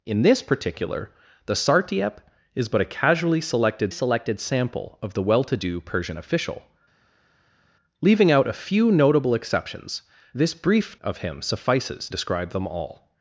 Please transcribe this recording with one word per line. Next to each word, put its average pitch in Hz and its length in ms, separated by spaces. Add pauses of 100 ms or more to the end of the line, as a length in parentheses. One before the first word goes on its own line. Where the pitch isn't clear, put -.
In 110 180
this 220 180
particular - 720 (340)
the 104 80
Sartiep 190 640 (380)
is 123 140
but 104 120
a 92 100
casually 165 500
selected 110 520
selected 117 500
sample 123 640
of 104 120
the 101 80
well 110 220
to - 120
do 87 240
Persian 87 360
official. - 480 (1400)
Leaving 202 300
out 135 160
a 110 40
few 220 400
notable 143 420
exceptions, - 680 (320)
this 147 200
brief - 480
of - 160
him 71 240
suffices - 680
describe 87 400
them 95 160
all. 80 400 (140)